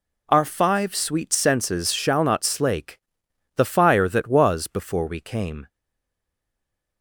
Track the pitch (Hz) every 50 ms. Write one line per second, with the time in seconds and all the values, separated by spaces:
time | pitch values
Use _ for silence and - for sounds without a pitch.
0 | _ _ _ _ _ - 147 151 151 - - - 180 180 202 202 202 190 - -
1 | - - 147 165 160 _ - - - 151 135 127 - - 95 87 85 - - -
2 | - 147 139 151 165 139 110 - - - - - 143 135 101 78 - - - _
3 | _ _ _ _ _ _ _ _ _ _ _ - 123 - - 180 175 170 135 101
4 | 95 92 92 117 - 113 127 147 147 107 87 80 - - _ 101 - - - 87
5 | 82 78 85 80 _ - - 113 101 85 78 76 67 _ _ _ _ _ _ _
6 | _ _ _ _ _ _ _ _ _ _ _ _ _ _ _ _ _ _ _ _